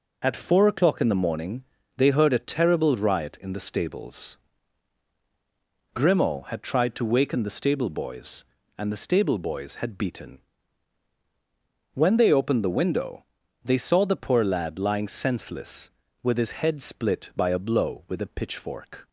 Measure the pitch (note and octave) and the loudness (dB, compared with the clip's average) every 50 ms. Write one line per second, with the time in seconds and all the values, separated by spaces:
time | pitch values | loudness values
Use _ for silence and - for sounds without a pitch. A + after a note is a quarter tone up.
0 | _ _ _ _ - C3 C3 - - - F3 F#3+ G#3 G#3 G3+ - F#3 D#3+ - - | _ _ _ _ -2 -2 -2 -2 0 2 4 4 4 4 4 4 2 2 4 2
1 | C3+ A#2 G2+ F#2+ F#2 E2+ D#2+ D#2 E2 F2+ A2 C3 - _ _ _ _ _ _ - | 2 2 2 2 2 0 -2 -2 -4 -6 -8 -8 -12 _ _ _ _ _ _ 2
2 | C3 C#3+ C3+ C#3+ D#3 D3 C3 A#2 _ - - - E3 E3+ F3 D#3+ D#3+ D#3 C3 G2+ | 4 4 6 4 4 4 2 0 _ -4 -2 0 2 2 4 4 4 2 2 2
3 | G#2 G#2 F#2+ F2 D#2 D2 - - - F#2+ F#2 G2 - - - G#2 F2 D2+ - B1+ | 2 2 2 0 -2 -6 -8 -10 -8 -8 -6 -6 -6 -4 -2 -2 -2 -2 -4 -10
4 | A1 B1 - - - - - _ _ _ _ _ _ _ _ _ _ _ _ _ | -12 -10 -10 -8 -10 -10 -12 _ _ _ _ _ _ _ _ _ _ _ _ _
5 | _ _ _ _ _ _ _ _ _ _ _ _ _ _ _ _ _ _ _ A2+ | _ _ _ _ _ _ _ _ _ _ _ _ _ _ _ _ _ _ _ 2
6 | C3 F3 G3 F#3 C3 E2+ D2 C#2 - - A2 A2 - - - B2+ B2 B2 - - | 4 4 4 4 2 2 0 -4 -8 -8 -10 -8 -6 -2 0 2 0 0 0 -2
7 | B2 A2 A2+ B2+ C#3+ - - C3 G#2+ G#2 - - - C#3 C#3+ C3+ B2+ F#2 D#2 D#2 | 0 2 2 2 2 2 0 -4 -2 -4 -6 -2 0 0 0 0 -2 -2 -2 -4
8 | C#2+ B1+ B1+ B1 A#1+ - - - _ _ _ _ _ _ _ - G#2 G#2 G#2+ - | -6 -6 -8 -10 -10 -10 -12 -12 _ _ _ _ _ _ _ -6 -4 -4 -4 -4
9 | - - - F#3+ G3+ E3 B2 F#2 D#2+ E2+ D2+ C#2 C#2 C#2+ - - - B2 G#2 - | -2 2 2 2 2 2 0 0 -2 -4 -6 -6 -8 -10 -8 -6 -6 -8 -4 -4
10 | G#2+ F2+ - - D2 A#1+ C2 - _ _ _ _ _ _ _ _ _ _ _ _ | -4 -4 -4 -8 -16 -16 -16 -20 _ _ _ _ _ _ _ _ _ _ _ _
11 | _ _ _ _ _ _ _ _ _ _ _ _ _ _ _ _ _ _ _ B2+ | _ _ _ _ _ _ _ _ _ _ _ _ _ _ _ _ _ _ _ 2
12 | D3+ F#3 A3+ A3+ A#3+ G3+ D3+ C3+ C3+ - C3+ A#2 G2 F#2 F2+ F#2 - F#3+ D3+ - | 2 4 4 4 6 6 6 4 4 2 0 0 0 0 0 0 0 0 0 -2
13 | B1+ G#1+ G1+ - _ _ _ _ _ _ _ _ _ A#2+ C3 B2+ - - F3 F#3 | -4 -4 -10 -14 _ _ _ _ _ _ _ _ _ 0 0 0 2 2 2 2
14 | G3+ F#3 F#3+ - - - C3 A#2+ A2 G2 F#2+ F2 E2+ D#2+ D#2+ F#2 G2 G#2 G#2 G#2 | 4 2 0 -4 0 2 2 2 4 2 0 0 -2 -4 -4 -2 0 0 0 0
15 | G#2 G2 - - - C3+ B2 A2 - - F2+ C#2 - - - - - - _ _ | -2 -2 -4 -2 0 0 -2 -2 -4 -8 -10 -8 -8 -8 -8 -8 -10 -10 _ _
16 | _ _ _ _ - B2 A#2+ A#2 A#2 - - - - D#3+ D#3 C#3+ - - - _ | _ _ _ _ -2 0 0 0 0 -2 -2 -2 -2 -2 -2 -2 -6 -6 -4 _
17 | A2+ G#2+ F#2 E2 - - _ - F#2 F2+ F2+ F#2 F#2+ A2 A2+ A2 F2 D2 B1 B1+ | 0 0 0 -2 -4 -10 _ -2 0 0 0 -2 -2 0 0 0 0 0 -4 -10
18 | - _ F#2+ E2+ G#2 - _ - A#2 - - - - - C2+ - - _ - - | -8 _ -6 -6 -6 -6 _ -8 -6 -6 -8 -10 -8 -10 -10 -10 -12 _ -20 -20
19 | - _ | -20 _